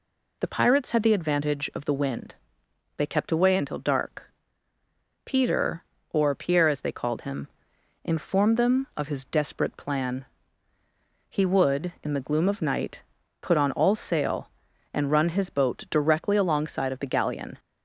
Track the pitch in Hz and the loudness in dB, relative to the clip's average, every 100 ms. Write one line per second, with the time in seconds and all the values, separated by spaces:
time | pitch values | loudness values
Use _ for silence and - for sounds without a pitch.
0 | _ _ _ _ 190 - 233 277 - 233 | _ _ _ _ -4 2 4 4 2 2
1 | 220 208 156 147 151 147 - - 151 139 | 2 2 2 0 0 -2 -4 -4 -2 0
2 | 139 120 - - _ _ _ _ _ - | 0 -2 -10 -20 _ _ _ _ _ -6
3 | 151 156 - 160 190 190 143 143 143 135 | -2 -2 0 2 2 2 -2 -4 0 0
4 | - - - _ _ _ _ _ _ _ | -2 -12 -20 _ _ _ _ _ _ _
5 | _ _ - 262 240 - - 170 _ _ | _ _ -2 0 2 2 0 -4 _ _
6 | _ 156 147 139 - 180 160 143 143 - | _ 0 2 0 0 4 4 2 -4 -4
7 | 120 117 139 139 147 _ _ _ _ _ | -4 -4 -4 -6 -8 _ _ _ _ _
8 | - 160 - 196 208 226 240 262 269 - | -4 -4 0 0 2 2 2 0 -2 -8
9 | 143 139 - 151 147 - 147 - - 139 | -4 -6 0 -2 -2 -2 -4 -4 -4 -2
10 | 127 131 131 _ _ _ _ _ _ _ | -2 -4 -10 _ _ _ _ _ _ _
11 | _ _ _ - 190 190 147 139 170 - | _ _ _ -2 2 4 4 2 -4 -6
12 | 151 143 131 151 185 208 151 127 - - | -4 -4 0 0 2 0 -2 -2 -4 -10
13 | _ _ _ _ - 156 143 - 165 214 | _ _ _ _ 0 2 2 2 2 2
14 | - 160 131 90 - _ _ _ _ 151 | -2 -2 -2 -4 -8 _ _ _ _ -4
15 | 143 151 170 175 190 - 131 - - 156 | 2 2 2 -2 -2 0 0 -2 -2 0
16 | 147 156 - 208 185 151 151 - 135 131 | 2 2 2 0 2 0 -2 -4 -4 -4
17 | 131 131 110 120 - - _ _ | -2 -2 -2 -4 -10 -14 _ _